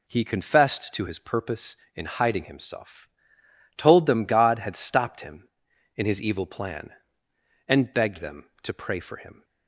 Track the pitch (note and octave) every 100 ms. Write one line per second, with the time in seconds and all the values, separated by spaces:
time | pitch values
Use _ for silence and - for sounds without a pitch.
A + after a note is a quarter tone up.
0 | _ A#2+ A2 G2+ - D3+ C#3 - - -
1 | E2+ E2 - A#2 - A2+ - - _ -
2 | E2 - A#2+ G2+ D2+ C#2+ - - - -
3 | _ _ _ _ _ _ _ - D3+ F3
4 | D3+ A2+ G2 A2+ A#2 A2+ G#2 - - C3+
5 | A#2+ - D#2 D2+ _ _ _ _ _ -
6 | G#2 G2 G#2+ F#2+ F2+ - F#2+ D2+ - -
7 | _ _ _ _ _ _ - C3+ A#2+ A#2+
8 | A2 F2+ D2+ D2 _ _ - - - F#2+
9 | - - - - _ _